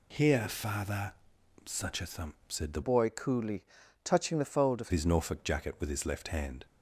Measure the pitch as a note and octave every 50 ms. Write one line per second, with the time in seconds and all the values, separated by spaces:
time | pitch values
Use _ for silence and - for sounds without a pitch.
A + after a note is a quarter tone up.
0 | _ _ - - D3 D3+ C#3+ A#2+ G#2+ G2+ - - - G#2+ G2+ G#2 G2+ G2 G#2 G2
1 | G2+ F#2+ - - _ - _ _ _ _ _ - - - - - - - - -
2 | F2 - - - E2 D2+ - _ _ _ - - D#2+ D2+ D2 D#2 B2 C3 B2 A#2+
3 | A2+ A2+ - - - C#3+ B2+ A#2+ A2 G#2+ G#2 F#2 _ _ - - - - _ _
4 | _ - F#3 E3+ - - E3 D#3 C#3 - - D3 C#3 C3+ B2+ A2+ A2+ - F2+ E2
5 | D2+ E2+ E2+ E2+ - - - - _ - D#2 D2+ - D2+ - - - D2 C#2+ C#2
6 | - D#2 D2 - - - - D#2 D2 C2+ B1+ C2 - _ _ _